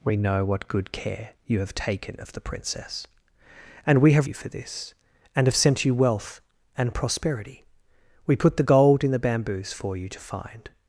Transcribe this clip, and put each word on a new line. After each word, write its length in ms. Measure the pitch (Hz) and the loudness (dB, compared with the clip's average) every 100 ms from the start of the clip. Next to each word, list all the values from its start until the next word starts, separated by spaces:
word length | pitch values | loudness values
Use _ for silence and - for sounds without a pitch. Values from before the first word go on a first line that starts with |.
We 140 | 110 107 | 0 0
know 260 | 104 95 | 0 0
what 240 | 98 98 - | 0 -4 -2
good 240 | 104 95 | -4 -4
care 400 | - 104 95 110 _ | -10 -10 -10 -14 _
you 140 | - 107 | -4 -4
have 160 | 95 | -4
taken 440 | - - 98 - - | -6 -6 -6 -8 -14
of 140 | - | -14
the 80 | - | -14
Princess, 640 | - - - - - - - _ _ _ _ - - - | -12 -10 -10 -10 -10 -14 -14 _ _ _ _ -20 -20 -6
and 160 | - 139 | 2 6
we 120 | 151 | 8
have 160 | 147 139 | 6 2
you 60 | |
for 160 | 98 - | -8 -12
this 460 | 101 - - - _ _ _ _ | -12 -12 -14 -14 _ _ _ _
and 120 | - 131 | 2 2
have 80 | |
sent 300 | - 151 131 | 4 2 2
you 100 | 135 | 0
wealth 460 | 123 131 104 - - _ _ _ - | 2 2 2 -6 -20 _ _ _ -6
and 160 | 120 | -4
prosperity. 720 | - 127 - 160 123 104 - _ _ _ _ _ _ - | -2 -4 -4 -4 -6 -10 -18 _ _ _ _ _ _ -2
We 100 | 127 | 2
put 200 | 165 - | 2 2
the 60 | |
gold 420 | 143 135 139 143 | 4 6 8 6
in 80 | 139 | 2
the 80 | 127 | 0
bamboos 520 | 123 117 107 95 95 | -2 -2 -4 -6 -8
for 240 | - 101 | -8 -6
you 140 | 95 92 | -6 -8
to 100 | - | -12
find." 500 | - 101 - 113 - _ | -12 -12 -12 -18 -20 _